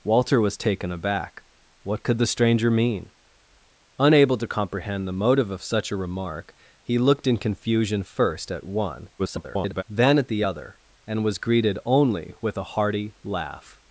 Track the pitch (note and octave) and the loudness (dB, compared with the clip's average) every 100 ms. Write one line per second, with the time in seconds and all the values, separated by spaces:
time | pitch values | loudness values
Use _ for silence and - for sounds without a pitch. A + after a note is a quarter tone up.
0 | G#2 A2+ B2+ B2+ G#2 - A#2 F#2+ F#2 F2 | 4 2 4 2 2 0 -2 -2 -4 -4
1 | G2 G2+ D2+ - _ _ _ _ F#2+ A2 | -2 -4 -6 -14 _ _ _ _ -6 -4
2 | - A#2 A#2+ - A#2 A#2 A#2 A2+ A#2+ G2+ | -2 0 0 2 2 4 2 2 0 -2
3 | F2 _ _ _ _ _ _ _ _ - | -10 _ _ _ _ _ _ _ _ 0
4 | C#3+ D3+ C3+ B2 A2+ - G2+ G2 G#2 G2+ | 4 6 6 4 0 -2 -2 -4 -4 -4
5 | F#2+ F#2 A2 C3+ G#2 F#2+ - A2 - G2+ | -4 0 2 2 2 -6 -4 -4 -2 -6
6 | F2+ F#2 F#2 D#2 - _ _ _ - A#2+ | -4 -6 -6 -10 -14 _ _ _ -2 2
7 | C3 C#3 C3 A#2 A2 G2 A2+ A2+ G#2 G#2 | 4 2 2 0 -2 -4 0 0 2 -2
8 | F#2 - G#2+ D2+ - F2 F#2 G2+ F#2+ B1+ | -4 0 0 0 -8 -10 -6 -4 -4 -6
9 | - - F#2+ F#2+ - G2 G2 F#2 F#2+ G#2+ | -16 -6 -6 -6 -6 -4 -4 -4 -6 2
10 | C3 D3 B2+ G#2+ G2+ D#2+ B1+ - _ _ | 4 4 0 -2 -2 -4 -14 -20 _ _
11 | - A2 G#2+ G2+ A2+ A#2 A2 F#2+ A#2 C3+ | -6 -2 -2 -2 2 2 2 0 2 4
12 | C#3 F#2+ - - A2+ G2 F#2+ - G#2 G#2 | 4 0 -6 -6 -6 -6 -6 -2 0 -2
13 | G#2 _ G#2 F#2 D2+ C2+ - - _ | -6 _ -8 -6 -6 -12 -18 -20 _